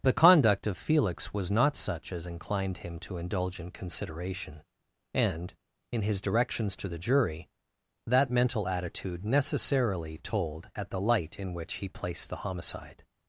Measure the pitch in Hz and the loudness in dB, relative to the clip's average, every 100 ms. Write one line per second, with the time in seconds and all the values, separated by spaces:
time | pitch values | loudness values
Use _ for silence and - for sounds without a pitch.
0 | 131 - 170 180 113 101 107 92 - 156 | 2 6 8 8 6 4 -2 -4 2 2
1 | 101 87 - 101 90 104 143 - - 82 | 2 -2 -4 -2 2 4 2 2 -2 -2
2 | - 87 87 85 - 101 98 95 87 85 | -4 -6 -6 -8 -2 -2 0 -2 -6 -8
3 | - 90 87 95 92 - 90 - 90 - | -6 -6 -2 0 0 -4 -10 -6 -4 -2
4 | 92 80 90 92 - 76 - _ _ _ | -4 -4 -4 -4 -8 -12 -16 _ _ _
5 | _ 135 110 82 90 - _ _ _ 117 | _ 0 0 0 -6 -10 _ _ _ -2
6 | 104 98 101 110 123 - 104 - 95 85 | 0 0 2 2 0 0 -2 -2 -6 -4
7 | 113 139 98 80 - _ _ _ _ _ | 2 2 2 -2 -12 _ _ _ _ _
8 | - 127 139 123 123 110 92 90 87 - | 0 2 4 2 2 2 0 -2 -2 -4
9 | 95 87 101 135 - 139 - 139 117 92 | -6 -4 0 2 2 0 2 2 2 0
10 | 80 78 - 107 82 78 - - 98 92 | -4 -8 -2 0 0 -4 -10 -10 -6 -2
11 | 104 113 78 - 95 85 82 - 95 - | 2 2 0 -6 -4 -4 -6 -6 -6 -4
12 | 90 87 - - 98 92 - 80 78 - | -4 -4 -6 -6 -4 -2 -2 -4 -10 -18
13 | _ _ | _ _